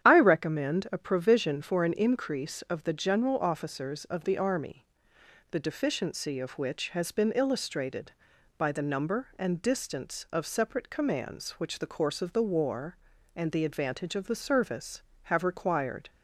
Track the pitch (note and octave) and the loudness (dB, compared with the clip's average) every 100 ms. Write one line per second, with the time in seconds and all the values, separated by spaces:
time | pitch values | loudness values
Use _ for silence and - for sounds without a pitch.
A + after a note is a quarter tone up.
0 | A3+ E4 G#3 D#3+ E3 D#3 C#3 F3 - F3+ | 10 10 10 6 2 -2 0 0 -2 -8
1 | - F#3 F3 A#3 D#3+ C#3+ - F#3 E3+ - | 0 2 4 4 4 -4 -2 2 2 2
2 | A3+ B3+ - C#3+ D3 - - E3 - D#3 | 2 0 -2 -6 -6 -10 -6 -4 -2 -2
3 | F#3 G3+ B3+ C4+ F3+ D#3 D#3 - C3+ D3 | 0 2 2 0 0 -2 -6 -8 -8 -8
4 | - E3+ F#3+ F#3+ G3 F3+ C3 - _ _ | -6 -6 -2 0 0 -2 -4 -12 _ _
5 | _ _ - - _ E3 D#3 - C#4+ - | _ _ -20 -20 _ -4 -4 -2 -2 0
6 | F3 - D3+ C3+ B2+ - C3 D3 - F3 | -4 -4 -6 -6 -6 -4 -4 -4 -6 -4
7 | E3+ - G#3+ A3 C4+ B3 - D#3+ C3+ A2+ | -2 0 2 2 0 0 -2 -4 -4 -6
8 | - _ _ _ _ _ D3+ D3 D3 C#3 | -10 _ _ _ _ _ -2 0 0 0
9 | D3+ G#3+ C4 - F#3+ F3 A#3 C4 - C#3 | 0 -2 -4 -6 -2 0 0 0 -4 -8
10 | - - - E3 D3+ - A3 C4 - - | -8 -12 -4 -4 -2 -2 -2 -2 -6 -2
11 | C#4+ D3 G#2+ - - - D#3+ - D#3 - | 0 0 -4 -10 -12 -8 -8 -6 -8 0
12 | D3+ - F3+ A3+ A3 E3 C#3+ A2 D#3 - | 0 0 -2 0 0 2 0 -2 -8 -12
13 | - - _ - E3 E3 D#3 D3+ C3+ C3 | -20 -20 _ -4 -2 0 -2 0 -2 -2
14 | F3 G3+ F#3+ A3+ - C4+ A3 A2+ - - | -4 -6 -4 -6 2 2 2 -4 -8 -16
15 | _ - - E3+ F3+ F3 F#3 D#3+ C3 - | _ -20 -2 2 2 0 0 0 0 -6
16 | - _ | -14 _